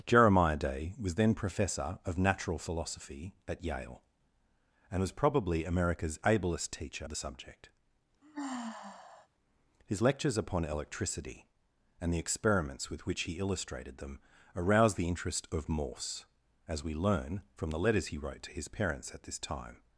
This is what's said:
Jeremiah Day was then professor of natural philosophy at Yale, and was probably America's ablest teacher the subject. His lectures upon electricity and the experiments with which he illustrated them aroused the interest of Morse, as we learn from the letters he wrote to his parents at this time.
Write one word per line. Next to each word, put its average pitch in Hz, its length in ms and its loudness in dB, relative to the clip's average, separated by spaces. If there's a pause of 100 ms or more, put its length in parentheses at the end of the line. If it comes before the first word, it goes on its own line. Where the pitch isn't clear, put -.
Jeremiah 95 500 10
Day 71 400 -2
was 95 180 -2
then 110 200 6
professor 90 680 -2
of 87 120 -2
natural 92 400 2
philosophy 82 800 -8 (120)
at 90 160 -8
Yale, 64 380 -6 (880)
and 92 100 -2
was 95 120 0
probably 98 520 2
America's 85 640 0
ablest 92 460 2
teacher - 380 -10
the 78 80 -8
subject. - 540 -12 (2250)
His 101 140 -4
lectures 131 380 2
upon 87 260 0
electricity 73 840 -6 (540)
and 85 120 0
the 85 80 2
experiments 80 680 0
with - 160 -10
which 90 160 -2
he 82 160 -6
illustrated 71 600 -4
them 69 220 -10 (360)
aroused 104 400 6
the 85 120 0
interest - 440 -4
of 78 160 -4
Morse, - 580 -4 (420)
as 76 160 -4
we 78 120 -4
learn 87 460 0 (120)
from 82 160 -6
the 78 100 -2
letters 101 280 2
he 76 100 -8
wrote 71 260 -8
to - 80 -16
his - 180 -8
parents 80 420 -4
at - 120 -16
this - 140 -12
time. 60 460 -10 (140)